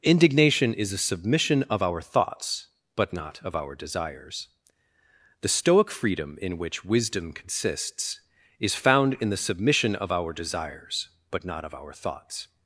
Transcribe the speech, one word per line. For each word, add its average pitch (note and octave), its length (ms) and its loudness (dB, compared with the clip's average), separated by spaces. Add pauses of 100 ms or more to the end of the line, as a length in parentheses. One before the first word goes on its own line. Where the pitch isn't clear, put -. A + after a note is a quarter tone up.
Indignation D3+ 680 6
is G2+ 200 -2
a G2 40 -4
submission A#2+ 720 0
of G#2 140 0
our F2 180 0
thoughts, - 680 -2 (260)
but G#2 180 0
not D#2 300 -10
of F2 120 -6
our C#2+ 200 -6
desires; D#2 720 -8 (960)
the - 60 -4
Stoic G3 440 4
freedom D2+ 500 -4
in F2+ 160 -4
which E2 260 -8
wisdom G2+ 480 0
consists - 880 -6 (400)
is G#2 140 0
found C3+ 480 4
in A2 80 0
the G2+ 80 0
submission G#2+ 560 0
of G2 180 -4
our E2+ 220 -2
desires, E2 760 -8 (200)
but - 160 -6
not D#2+ 180 -6
of D#2 120 -12
our C#2+ 180 -16
thoughts. - 540 -10 (180)